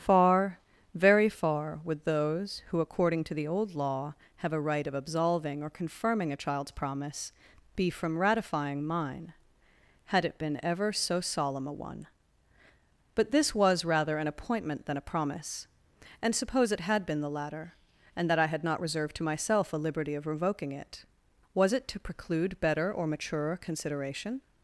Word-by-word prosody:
Far, 185 Hz, 0 st, +6 dB, 0.4 s
very 200 Hz, +4 st, +8 dB
far, 155 Hz, -6 st, -2 dB
would 155 Hz, -2 st, -4 dB
those, 160 Hz, +5 st, 0 dB
who, 170 Hz, -, 0 dB
according 165 Hz, 0 st, +2 dB
to 165 Hz, -, -6 dB
the 155 Hz, -1 st, -2 dB
old 190 Hz, +2 st, -1 dB
law, 140 Hz, +1 st, -3 dB, 0.2 s
have 170 Hz, -2 st, -3 dB
a 160 Hz, -, 0 dB
right 150 Hz, 0 st, 0 dB
of 140 Hz, -, -5 dB
absolving 160 Hz, 0 st, 0 dB
or 150 Hz, -, -6 dB
confirming 180 Hz, +1 st, -1 dB
a -, -, -6 dB
child's 140 Hz, -1 st, -3 dB
promise, 140 Hz, 0 st, -5 dB, 0.4 s
be 180 Hz, -3 st, +1 dB
from 165 Hz, -1 st, -3 dB
ratifying 165 Hz, -8 st, +1 dB
mine, 165 Hz, +1 st, -4 dB, 0.7 s
had 185 Hz, -3 st, +3 dB
it 170 Hz, -, -4 dB
been 150 Hz, -2 st, -3 dB
ever 180 Hz, +5 st, +1 dB
so 180 Hz, -3 st, +1 dB
solemn 140 Hz, -6 st, -1 dB
a 145 Hz, -, -7 dB
one. -, -, -11 dB, 1.1 s
But 220 Hz, -, +2 dB
this 300 Hz, +1 st, +5 dB
was 190 Hz, -5 st, +5 dB
rather 155 Hz, -2 st, +2 dB
an 155 Hz, -, -2 dB
appointment 150 Hz, -, -4 dB
than 145 Hz, -1 st, -2 dB
a 140 Hz, -, -9 dB
promise: 150 Hz, -1 st, -4 dB, 0.5 s
and 230 Hz, 0 st, +1 dB
suppose 255 Hz, -2 st, +3 dB
it 210 Hz, -, +1 dB
had 210 Hz, +2 st, +1 dB
been 155 Hz, -3 st, -2 dB
the 145 Hz, -, -3 dB
latter; 150 Hz, +3 st, -7 dB, 0.4 s
and 170 Hz, 0 st, 0 dB
that 165 Hz, -1 st, +4 dB
I 160 Hz, -, +6 dB
had 160 Hz, 0 st, -3 dB
not 160 Hz, 0 st, 0 dB
reserved 155 Hz, -3 st, -2 dB
to 165 Hz, -, -4 dB
myself 165 Hz, +5 st, +1 dB
a 155 Hz, 0 st, -2 dB
liberty 155 Hz, -1 st, -2 dB
of 145 Hz, +1 st, -6 dB
revoking 155 Hz, 0 st, -2 dB
it; 140 Hz, -, -12 dB, 0.5 s
was 190 Hz, +5 st, +5 dB
it 265 Hz, 0 st, -1 dB
to 205 Hz, -, -6 dB
preclude 180 Hz, +1 st, -3 dB
better 160 Hz, +3 st, +2 dB
or 175 Hz, -5 st, -3 dB
maturer 155 Hz, +2 st, -2 dB
consideration? 155 Hz, -, -5 dB
160 Hz, 170 wpm, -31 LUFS, 150-185 Hz, 1.1 s, very